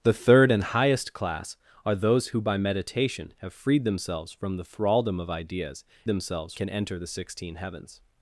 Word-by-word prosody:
The 115 - +6
third 125 +4 +8
and 105 -4 +3
highest 130 +4 +2
class - - -6 0.3
are 105 - +2
those 110 +5 +2
who 115 - -1
by 105 -1 0
meditation 100 +6 -2
have 95 -1 -12
freed 140 +5 +2
themselves 90 -6 -4
from 95 -2 -6
the 90 - -9
thraldom 105 -1 +1
of 85 0 -8
ideas 80 -3 -7 0.2
themselves 90 -5 -4
can 100 - -4
enter 100 -1 -4
the 85 0 -9
sixteen 90 -2 -9
heavens." 90 -2 -12
100 Hz, 175 wpm, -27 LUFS, 90-115 Hz, 0.3 s, third